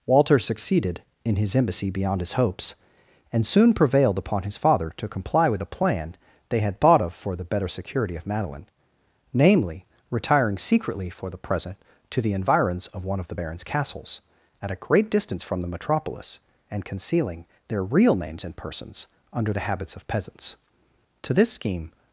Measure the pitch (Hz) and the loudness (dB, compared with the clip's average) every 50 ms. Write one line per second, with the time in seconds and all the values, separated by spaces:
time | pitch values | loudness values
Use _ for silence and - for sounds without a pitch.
0 | _ - 127 139 147 - 151 120 - - 110 - - - 190 175 - 92 85 - | _ 4 4 4 6 6 4 4 4 0 -2 -2 0 0 0 0 0 -2 -6 -6
1 | _ _ _ _ _ 120 104 95 107 98 120 131 131 104 - - 104 95 92 95 | _ _ _ _ _ 0 0 0 0 2 2 2 2 2 0 0 0 -2 -2 -2
2 | 95 95 98 92 90 - - - 127 101 90 - - - - _ _ _ _ _ | -2 0 0 -2 -2 -2 0 2 0 0 0 -2 -4 -6 -6 _ _ _ _ _
3 | _ _ _ _ _ _ - 117 113 - - 196 226 240 220 - 170 127 135 139 | _ _ _ _ _ _ -2 2 2 4 6 6 6 6 6 4 4 4 6 4
4 | 139 113 92 95 - - 107 98 92 101 - - - 156 147 104 82 80 - - | 4 4 2 0 -4 -2 -4 -2 -2 -4 -6 0 2 2 4 4 0 -6 -6 -8
5 | - 104 - 95 92 - - 160 165 147 110 90 98 _ - - 185 185 123 85 | -10 -8 -6 -8 -6 0 2 2 4 2 2 -2 -4 _ -4 -2 0 0 0 -2
6 | 78 80 87 _ _ _ _ _ _ _ 123 113 107 104 95 _ - 156 170 135 | -4 -8 -10 _ _ _ _ _ _ _ -2 0 0 -2 0 _ 6 6 6 6
7 | 104 85 - - - 101 92 85 90 - 107 101 98 90 - - 87 - - 135 | 4 -2 -6 -8 -6 -6 -6 -6 -4 -2 -2 -2 -2 -4 -6 -8 -12 -4 -2 -2
8 | 113 87 87 78 - 98 104 107 101 78 69 71 - _ _ _ _ _ _ _ | -2 -2 -4 -8 -6 -4 -4 -4 -4 -6 -8 -12 -16 _ _ _ _ _ _ _
9 | _ _ _ _ _ _ - 123 139 180 214 175 104 85 80 92 _ _ _ _ | _ _ _ _ _ _ 2 6 6 6 6 6 2 -2 -6 -10 _ _ _ _
10 | _ _ 123 117 - - 147 143 123 107 101 95 - - 226 226 - - - 98 | _ _ -4 -4 2 2 4 4 4 2 0 0 2 2 2 2 2 -2 -6 -6
11 | 92 87 - - - 92 85 - - - 95 85 - - 95 _ _ _ _ _ | -6 -8 -8 -8 -10 -10 -10 -10 -4 -2 -2 -2 -2 -6 -8 _ _ _ _ _
12 | _ _ - 131 110 110 101 95 92 110 143 165 135 92 87 90 - - - 98 | _ _ -4 -2 0 0 0 0 2 2 4 4 4 2 0 -2 -4 -6 -6 -8
13 | 92 92 98 98 90 - 85 87 85 78 80 78 - - - 147 139 - - - | -4 -4 -4 -4 -4 -6 -6 -6 -6 -6 -8 -8 -8 -4 -4 -4 -4 -4 -6 -8
14 | - - - - _ _ _ _ _ _ _ _ - 98 95 - - - 139 190 | -8 -8 -10 -10 _ _ _ _ _ _ _ _ -8 -8 -8 -8 0 2 2 2
15 | 220 220 - 208 - - 98 85 - - 95 92 87 87 90 - - - 151 156 | 2 2 0 -2 -2 -2 -6 -8 -4 -4 -4 -4 -4 -6 -6 -8 -2 -2 -2 -2
16 | - - 62 - - - - - _ _ _ _ _ _ 107 101 - - 104 92 | -2 -6 -10 -10 -10 -12 -12 -14 _ _ _ _ _ _ -8 -8 -6 -6 -4 -2
17 | - - 170 170 147 95 82 82 85 _ _ _ _ - 113 101 95 95 123 180 | 0 0 2 0 0 -2 -6 -10 -14 _ _ _ _ -6 -4 -4 -2 2 2 4
18 | 240 247 131 95 82 76 80 82 - 85 - - - 82 - - - - - - | 4 4 4 2 -2 -6 -8 -8 -8 -10 -10 -10 -10 -8 -8 -8 -12 -12 -12 -12
19 | - _ _ _ _ _ - 123 107 107 98 98 - - 98 92 98 - - 101 | -12 _ _ _ _ _ -4 -2 -2 0 -2 -2 -2 -2 -4 -4 -4 -10 -10 -14
20 | - - - 107 - - _ - - - - _ _ _ _ _ _ _ _ _ | -8 -4 -4 -4 -4 -6 _ -6 -8 -8 -8 _ _ _ _ _ _ _ _ _
21 | _ _ _ _ - - 123 165 226 226 - - - 110 92 87 80 80 _ _ | _ _ _ _ -6 0 2 4 4 2 2 -4 -4 -4 -4 -4 -6 -10 _ _
22 | _ _ | _ _